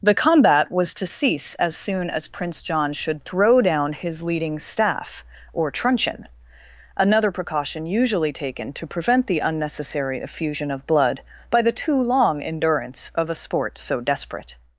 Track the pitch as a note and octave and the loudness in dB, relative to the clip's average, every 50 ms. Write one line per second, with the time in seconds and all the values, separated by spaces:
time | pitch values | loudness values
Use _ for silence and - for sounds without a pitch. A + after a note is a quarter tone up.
0 | - G#3 G3+ - - D#4 E4 D#4+ A3+ F3 D3 D3 - - - F3+ F3+ - - - | 4 2 2 4 4 4 6 6 6 6 6 4 2 2 0 0 2 2 0 2
1 | G3 - - - D4 B3 E3 D3 - - - - F3 E3+ D#3+ - - - F#3+ F#3+ | 0 0 0 2 0 0 0 2 2 0 2 2 0 0 2 2 2 0 0 -2
2 | F3+ E3+ - D#3+ - - - - F3+ F3 E3 - - - E3 D#3 D3 D3 D3 - | -4 -4 -4 -6 -6 -8 -8 -6 -6 -4 -4 -4 -4 -2 -2 0 0 0 -2 -2
3 | - D#3+ D#3 D3+ - - - F3+ G3+ A3 B3 B3+ A3 F#3 D#3+ D3 C#3+ D3+ D3+ - | -2 -2 -4 -4 -6 -6 0 2 4 6 6 6 6 4 2 2 0 -2 -4 -6
4 | - E3+ D#3+ D#3+ E3+ E3+ E3+ D#3+ D#3+ D#3 D3+ D3+ - - - - A3 G3 C#3+ - | -6 -6 -6 -4 -4 -4 -2 -2 -2 -4 -4 -2 -2 -2 2 2 2 2 0 -2
5 | - - - - - - - - - - - - D#3+ C#3+ - - - B3 C4 A3 | -6 -10 -16 -18 -18 -20 -20 -20 -20 -8 -4 -2 -2 -2 -2 0 0 0 2 2
6 | - - - - - - - - - - - - - - - - - - - - | 0 -2 -4 -8 -16 -20 -20 -20 -20 -20 -20 -20 -20 -20 -20 -20 -20 -12 -2 0
7 | F#3+ G3+ G#3+ A3 G#3+ G#3 F3+ G3 E3+ - D#3+ D3+ C#3+ - - D#3 D#3+ E3 F#3+ A3+ | 2 4 4 4 2 0 -2 -2 -6 -2 -2 -4 -2 -2 -6 -6 -6 -2 0 0
8 | B3+ A#3+ A3 F3 D#3+ D3+ D3 - D#3 C3+ B2 - A2+ A#2+ D3 - G3+ - - F3 | 2 2 2 0 0 -2 -2 -4 -6 -6 -6 -6 -10 -8 -8 -10 -10 -8 -6 -4
9 | D#3+ - B3 B3+ B3+ - F#3 D#3 - D#3+ D#3+ D#3 D3+ D3+ - - D3 - - D3 | 0 2 2 2 2 0 -2 0 0 -2 -2 -2 -2 -2 -2 -2 0 0 0 0
10 | C#3 C3+ C3 B2+ - - - - D#3+ D3+ D3 - D3 D3 C#3 C3+ - - D#3+ D3 | -2 -2 -4 -6 -8 -10 -6 -4 -4 -4 -4 -4 -4 -4 -6 -6 -2 2 2 4
11 | C3+ B2 C3+ - - - - - - - - A#3+ A3 A#3 A3+ - - - D4 C4 | 4 2 0 -4 -10 -20 -20 -20 -6 0 0 2 2 2 0 0 -2 0 0 0
12 | B3 A#3 B3 C4+ A#3+ F3+ D3+ D3 - D#3+ D#3+ D#3 D#3+ D#3+ D#3 C3+ A#2 D#3 - - | 2 2 2 2 2 2 2 -2 -4 -6 -4 0 0 2 2 0 -2 -6 -6 -6
13 | - - - E3 E3 D#3+ E3 - - - - D3+ B2 G#2+ - - - - C#3+ B2 | -8 -4 -2 -2 -2 0 0 -2 0 0 0 -2 -2 -2 -4 -6 -4 -2 -2 -2
14 | B2 C3+ C#3 C#3 - - - - - - - - _ _ _ | 0 -2 -2 -2 -2 -6 -8 -12 -12 -14 -20 -20 _ _ _